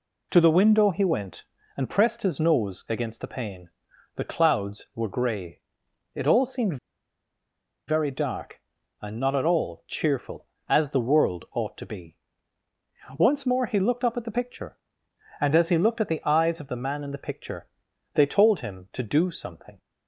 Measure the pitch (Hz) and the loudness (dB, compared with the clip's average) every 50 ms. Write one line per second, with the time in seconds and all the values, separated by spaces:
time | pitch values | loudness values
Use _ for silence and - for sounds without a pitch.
0 | _ _ _ _ _ _ - 175 160 165 156 180 208 220 214 214 208 202 165 - | _ _ _ _ _ _ 4 6 6 6 6 6 6 6 6 4 4 2 2 0
1 | 196 180 151 110 101 92 - - - _ _ _ _ _ _ - 135 - - - | 0 0 0 -2 -4 -8 -12 -16 -20 _ _ _ _ _ _ -6 -6 -2 2 2
2 | 220 240 - - - 190 - - 156 165 160 123 107 98 95 - - - 113 110 | 2 2 0 -2 -2 -2 -2 0 2 2 2 2 0 -2 -6 -8 -4 -6 -4 -4
3 | 120 113 - - - - - - 117 104 95 92 90 - _ _ _ _ _ _ | -2 -6 -4 -8 -10 -8 -8 -8 -8 -8 -8 -12 -16 -20 _ _ _ _ _ _
4 | _ _ _ - 131 - - - 165 160 139 107 98 101 107 - - _ _ 113 | _ _ _ -8 -8 -8 -2 0 2 2 2 0 -2 -4 -6 -8 -12 _ _ -6
5 | 113 101 - 123 123 123 110 101 90 85 - _ _ _ _ _ _ _ _ _ | -4 -4 -2 -2 -2 -2 -2 -4 -6 -10 -12 _ _ _ _ _ _ _ _ _
6 | _ _ _ - 127 139 175 240 269 247 - - 233 196 151 123 _ _ _ _ | _ _ _ -2 0 2 2 2 2 0 -2 -2 -2 -2 -2 -4 _ _ _ _
7 | _ _ _ _ _ _ _ _ _ _ _ _ _ _ _ _ _ - 156 160 | _ _ _ _ _ _ _ _ _ _ _ _ _ _ _ _ _ -2 -2 0
8 | 156 143 135 - 147 131 104 87 - _ - _ _ _ _ _ _ _ _ _ | 0 -2 -2 -2 -4 -2 -4 -6 -8 _ -18 _ _ _ _ _ _ _ _ _
9 | - 104 107 117 131 135 139 139 131 165 180 156 104 87 82 - _ _ - - | -10 -8 -6 -2 -2 0 0 0 0 2 0 0 -2 -4 -8 -14 _ _ -6 -2
10 | - 156 139 123 - - 87 80 _ _ _ _ _ - 135 151 156 143 - 131 | 0 0 0 0 -4 -10 -12 -12 _ _ _ _ _ 2 2 2 2 2 0 -2
11 | 113 120 147 156 135 101 90 87 - _ - 123 113 104 - - - 90 110 95 | 2 4 4 4 4 2 0 -6 -10 _ -4 -4 -4 -4 -6 -10 -10 -10 -10 -10
12 | 85 82 _ _ _ _ _ _ _ _ _ _ _ _ _ _ _ _ _ _ | -10 -16 _ _ _ _ _ _ _ _ _ _ _ _ _ _ _ _ _ _
13 | - - 139 139 180 247 294 - - 254 247 254 247 - - 202 185 226 247 247 | -18 -16 0 2 2 2 2 2 0 -2 0 0 -2 0 0 0 0 0 0 0
14 | - 233 233 247 226 220 - 240 240 - - - - - _ _ _ _ _ _ | -2 -2 -2 -4 -8 -4 -4 -4 -4 -4 -10 -12 -12 -12 _ _ _ _ _ _
15 | _ _ _ _ _ - - - 147 143 143 165 165 - 185 160 175 233 226 - | _ _ _ _ _ -20 -6 -2 0 4 4 4 4 4 2 2 2 0 0 0
16 | - - 165 151 - - 151 160 165 165 160 - 143 - 127 120 127 135 143 147 | -2 -2 -2 -2 0 0 2 2 2 0 -2 -4 -6 -8 -8 -6 -4 -4 -4 -4
17 | 143 139 143 - - - 135 _ - - 98 87 - _ _ _ _ _ _ _ | -6 -6 -8 -6 -6 -8 -8 _ -6 -8 -8 -8 -8 _ _ _ _ _ _ _
18 | _ _ _ - 143 143 - - 208 226 208 - - 107 95 92 92 _ - - | _ _ _ 2 2 4 6 6 6 6 4 2 -2 -6 -8 -8 -14 _ -6 -6
19 | 120 107 - 151 180 185 - - - 92 85 - - - 101 _ _ _ _ _ | -4 0 2 2 2 2 -2 -4 -6 -6 -10 -12 -18 -20 -20 _ _ _ _ _
20 | _ | _